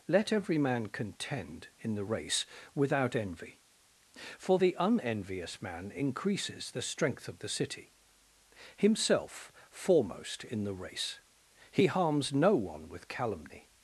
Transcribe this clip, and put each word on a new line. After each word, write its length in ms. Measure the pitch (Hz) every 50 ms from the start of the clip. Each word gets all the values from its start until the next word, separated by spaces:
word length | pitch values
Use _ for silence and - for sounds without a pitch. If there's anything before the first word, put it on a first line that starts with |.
| _
Let 260 | - 156 196 214 - 220
every 240 | 214 190 - 170
man 300 | 151 143 131 123 120 110
contend 800 | 98 - - 120 101 92 _ - - 147 127 87 - 85 82 - - _ _
in 160 | - 113 107
the 100 | 104 98
race 420 | 101 110 90 76 82 - - - - - - - - _
without 440 | 156 139 131 139 139 131 120 -
envy; 460 | 123 107 95 85 - - - - _ _ _ _ _ _ _ _ _ _ _ _ - - - -
for 200 | - - - 185
the 220 | 180 185 185 - -
unenvious 840 | 175 208 240 208 - 120 113 104 92 95 95 92 85 82 - - 113
man 280 | 110 - 87 95 101
increases 800 | - - 139 139 127 - - 196 202 - - - - - - -
the 120 | - 127
strength 480 | - - - - 165 139 - - - -
of 100 | 98 -
the 80 | -
city; 460 | 101 - - 139 - - - - - _ _ _ _ _ _ _ _ _ _ _ _ - - - - -
himself 760 | - - 208 220 - - - 202 - - - - - - - _ - - -
foremost 720 | - - - - 180 151 117 90 - - - - - - -
in 220 | - 123 107 101
the 100 | 101 98
race, 460 | 92 92 90 - - - - - - _ _ _ _ _ _ _ - - -
he 160 | - - 196
harms 460 | 151 - 185 180 160 151 147 135 - 139
no 240 | 139 156 202 214
one 320 | 143 98 87 78 76 78 80
with 180 | 87 90 -
calumny. 640 | _ - - 127 113 98 78 76 - - - - _ _ _